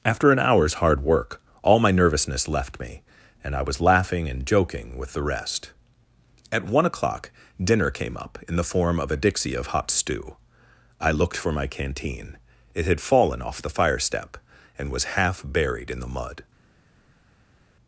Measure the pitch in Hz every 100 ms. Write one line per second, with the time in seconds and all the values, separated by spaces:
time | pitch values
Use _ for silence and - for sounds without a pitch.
0 | 117 113 147 135 127 110 78 - 82 71
1 | 76 80 - - _ _ - 113 110 92
2 | 87 76 - 67 - 73 - - 60 -
3 | _ _ _ _ 71 69 64 - 85 92
4 | 92 87 78 65 67 104 87 69 55 62
5 | 65 76 73 60 - - - _ _ _
6 | _ _ _ _ _ 110 95 127 175 -
7 | - - - _ - - 90 113 71 -
8 | 58 - - - - 85 87 92 85 85
9 | 71 76 101 - - 62 - 76 - -
10 | - 62 - - _ _ _ _ _ _
11 | 80 78 87 - 90 73 69 - 69 65
12 | 73 58 - - _ _ _ 92 85 85
13 | - 131 90 62 57 - - - 82 64
14 | - 53 - - _ - _ - 71 64
15 | - - 92 92 69 71 69 62 62 62
16 | 62 65 62 - - _ _ _ _ _
17 | _ _ _ _ _ _ _ _